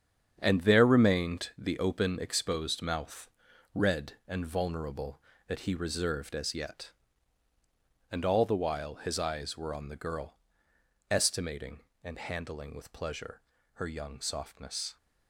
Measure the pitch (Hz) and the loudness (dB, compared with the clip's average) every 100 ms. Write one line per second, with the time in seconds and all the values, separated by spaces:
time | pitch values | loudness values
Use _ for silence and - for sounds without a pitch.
0 | _ _ _ _ 101 95 92 107 123 127 | _ _ _ _ 2 4 8 8 10 10
1 | 110 90 85 87 - - 95 - 95 - | 8 6 2 -4 -8 -6 -4 0 0 2
2 | 95 90 85 - - 82 78 - 85 80 | 0 0 -2 -4 -2 -2 -2 -4 -2 -4
3 | - - - _ _ - _ - 101 80 | -4 -14 -18 _ _ -20 _ 2 2 2
4 | 73 - - 92 85 90 90 82 76 69 | -4 -16 -8 -6 -2 -2 0 -2 -4 -6
5 | 71 - _ _ - 85 - 87 85 80 | -8 -10 _ _ -8 -6 -2 -2 -2 -2
6 | 87 73 69 76 73 80 76 - - _ | -2 -2 -4 -6 -4 -6 -8 -10 -18 _
7 | _ _ _ _ _ _ _ _ _ _ | _ _ _ _ _ _ _ _ _ _
8 | _ 90 92 101 110 101 85 76 73 76 | _ -2 2 4 4 2 0 -2 -6 -6
9 | 90 82 82 78 73 - 78 73 71 76 | -4 -2 -2 -4 -8 -8 -8 -8 -10 -8
10 | 82 80 69 _ _ _ _ _ _ _ | -6 -6 -10 _ _ _ _ _ _ _
11 | _ 101 - - 85 71 65 76 _ _ | _ 2 2 0 -6 -6 -10 -14 _ _
12 | 87 80 - 87 80 76 73 76 - - | -12 -10 -8 -8 -6 -10 -10 -12 -16 -8
13 | 80 76 - - _ _ _ - 85 78 | -8 -8 -12 -16 _ _ _ -8 -6 -6
14 | 73 67 - 76 - - 67 - - - | -10 -8 -6 -6 -8 -14 -10 -8 -8 -10
15 | _ _ | _ _